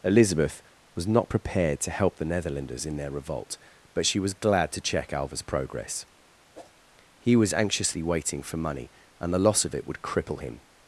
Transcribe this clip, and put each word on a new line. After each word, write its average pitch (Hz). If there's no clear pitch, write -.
Elizabeth 92
was 87
not 110
prepared 85
to 87
help 95
the -
Netherlanders 69
in 76
their 71
revolt, 69
but 85
she 104
was 95
glad 95
to -
check -
Alva's 71
progress. -
He 120
was 107
anxiously 98
waiting 80
for -
money, 73
and 87
the 90
loss 104
of -
it 69
would -
cripple -
him. 60